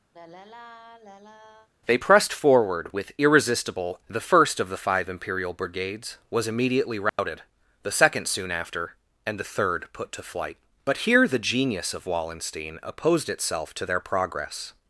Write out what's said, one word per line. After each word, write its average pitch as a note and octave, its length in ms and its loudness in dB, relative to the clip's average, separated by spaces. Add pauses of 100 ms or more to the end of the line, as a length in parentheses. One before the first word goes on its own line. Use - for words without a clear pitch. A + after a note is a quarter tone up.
(1900)
They A#2+ 120 2
pressed G3+ 360 4
forward G#2 600 2
with G2 240 -6
irresistible; A#2 800 2 (120)
the F#2+ 120 -6
first - 380 4
of F#2 120 -2
the F#2+ 100 -8
five F#2 280 0
imperial F#2 440 -6
brigades F#2+ 640 -8 (140)
was A2+ 160 0
immediately A#2+ 520 0
routed, F#2+ 440 -2 (400)
the G2+ 80 -4
second C3 360 2
soon F#2 240 -6
after, E2+ 440 -8 (320)
and G#2+ 120 -6
the G#2 120 -8
third F#2 420 -2
put - 200 -10
to - 100 -12
flight. D2+ 340 -8 (280)
But C3+ 140 0
here B3 280 4
the C3 120 0
genius A2 540 0
of E2+ 140 -10
Wallenstein E2 760 -6
opposed - 480 0
itself - 460 -4
to - 100 -6
their F2+ 160 0
progress. D#2+ 720 -4 (160)